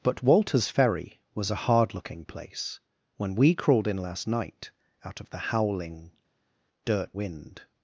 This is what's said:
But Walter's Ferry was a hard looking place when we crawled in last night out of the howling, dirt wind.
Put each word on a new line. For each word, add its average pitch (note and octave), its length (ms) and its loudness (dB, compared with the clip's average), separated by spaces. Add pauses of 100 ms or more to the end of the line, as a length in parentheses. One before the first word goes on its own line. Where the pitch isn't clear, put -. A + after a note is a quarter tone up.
But B2 200 -2
Walter's C#3 460 4
Ferry F#2+ 520 0 (140)
was G#2 160 -4
a G#2 40 -2 (120)
hard A#2 260 4
looking E2+ 320 -10
place - 540 -12 (380)
when G2 180 -4
we C#3 180 6
crawled A#2 340 4
in G2 100 0
last F2+ 300 -6
night - 440 -4 (340)
out F#2+ 140 -12
of - 100 -16
the - 80 -10
howling, F2 760 -4 (720)
dirt G2+ 300 -2
wind. F#2 500 -8 (200)